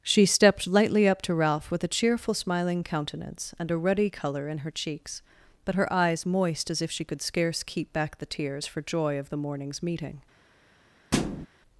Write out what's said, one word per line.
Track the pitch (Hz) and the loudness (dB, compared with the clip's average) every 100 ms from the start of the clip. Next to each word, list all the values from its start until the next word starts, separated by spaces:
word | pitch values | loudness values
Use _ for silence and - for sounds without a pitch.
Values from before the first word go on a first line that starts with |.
She | - - | 4 6
stepped | 190 - 208 - | 6 8 6 6
lightly | 180 196 220 208 196 | 2 4 4 6 4
up | 190 | 4
to | - | 0
Ralph | 165 156 151 - | 2 2 0 -2
with | 170 | -4
a | 170 | -2
cheerful | - 233 240 - | 0 0 0 -2
smiling | 208 - 175 175 175 | -4 -2 -2 0 -2
countenance | 170 156 147 160 175 - - - | -2 -4 -4 -8 -10 -10 -12 -8
and | 165 | -4
a | 165 | 0
ruddy | 175 196 208 | 2 2 0
colour | - 143 139 143 | 0 -4 -4 -6
in | 151 | -6
her | 147 | -8
cheeks, | - 160 147 - - _ - - _ | -6 -6 -8 -10 -16 _ -20 -20 _
but | - | -4
her | 185 - | 0 0
eyes | 180 175 165 | 2 2 2
moist | 180 185 180 156 - | 0 0 0 -2 -4
as | 160 | -4
if | 165 | -4
she | - | -6
could | 160 147 | -6 -6
scarce | - - 170 160 | -4 -2 0 -2
keep | - - 151 | -6 -6 -4
back | 160 151 - | -4 -4 -6
the | |
tears | 151 - 143 139 | -10 -6 -6 -6
for | - - | -8 -8
joy | 143 170 151 143 | -4 -2 0 -2
of | 139 | -4
the | 147 | -6
morning's | 147 143 139 143 | -4 -6 -8 -6
meeting. | 170 165 143 139 _ _ _ _ _ _ _ _ _ - - - - _ _ | -4 -4 -8 -12 _ _ _ _ _ _ _ _ _ 0 0 -8 -14 _ _